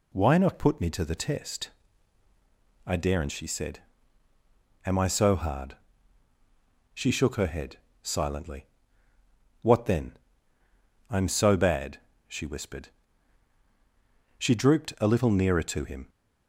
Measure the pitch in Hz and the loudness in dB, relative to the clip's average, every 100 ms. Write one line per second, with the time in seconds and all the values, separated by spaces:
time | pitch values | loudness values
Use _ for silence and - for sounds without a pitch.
0 | _ 95 104 170 190 - 143 - 85 - | _ 0 4 4 2 2 0 2 -4 -2
1 | 78 82 - 143 - - - _ _ _ | -4 -4 -4 -6 -8 -12 -14 _ _ _
2 | _ _ _ _ _ _ _ _ - 90 | _ _ _ _ _ _ _ _ -4 0
3 | 92 92 73 - - - 73 78 _ _ | 2 0 -2 -6 -10 -8 -8 -10 _ _
4 | _ _ _ _ _ _ _ _ - 92 | _ _ _ _ _ _ _ _ -2 0
5 | 92 - 104 92 82 69 67 - _ _ | 0 2 2 2 -2 -6 -12 -18 _ _
6 | _ _ _ _ _ _ _ _ _ - | _ _ _ _ _ _ _ _ _ -4
7 | 131 - 127 117 90 82 67 - _ _ | -2 2 0 0 -2 -2 -8 -14 _ _
8 | - - 73 73 - 69 - _ _ _ | -6 -2 -2 -4 -10 -14 -16 _ _ _
9 | _ _ _ _ _ _ 110 117 120 85 | _ _ _ _ _ _ 4 4 4 -2
10 | 64 - _ _ _ _ _ _ _ _ | -2 -14 _ _ _ _ _ _ _ _
11 | _ 95 95 - 107 95 92 73 67 - | _ -2 0 2 4 4 2 2 -6 -14
12 | _ _ _ - 73 71 - 69 - _ | _ _ _ -12 -10 -10 -12 -14 -16 _
13 | _ _ _ _ _ _ _ _ _ _ | _ _ _ _ _ _ _ _ _ _
14 | _ _ _ _ - 110 131 156 - - | _ _ _ _ 0 2 4 2 -2 -2
15 | 107 117 123 98 95 87 76 78 65 67 | 0 2 2 2 2 2 0 -8 -8 -12
16 | 65 _ _ _ | -14 _ _ _